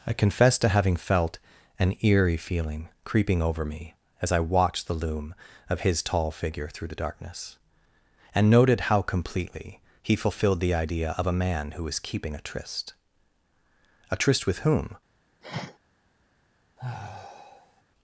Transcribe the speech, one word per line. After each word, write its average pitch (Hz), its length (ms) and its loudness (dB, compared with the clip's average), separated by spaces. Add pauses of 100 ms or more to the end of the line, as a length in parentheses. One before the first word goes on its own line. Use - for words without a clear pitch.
I 113 80 -2
confess 123 460 4
to 117 100 4
having 95 260 4
felt 87 420 0 (400)
an 92 240 2
eerie 98 360 4
feeling 80 520 -6 (140)
creeping 101 380 2
over 80 240 0
me 76 300 -10 (260)
as 87 100 -2
I 87 80 2
watched 87 480 0
the 87 60 -4
loom 78 400 -6 (360)
of 90 120 -2
his 87 200 0
tall 80 300 -2
figure 76 380 -8
through 82 200 -12
the 80 60 -10
darkness, - 640 -10 (760)
and 107 160 6
noted 120 320 6
how 104 200 2
completely - 760 -6 (220)
he 110 140 2
fulfilled 98 440 0
the 87 140 0
idea 82 440 -2
of 90 100 -2
a 90 60 0
man 87 400 -2
who 85 120 -8
was 73 160 -6
keeping - 360 -8
a 73 60 -12
tryst. - 520 -10 (1160)
A 104 40 -2
tryst - 300 2
with - 140 0
whom? - 360 0 (3000)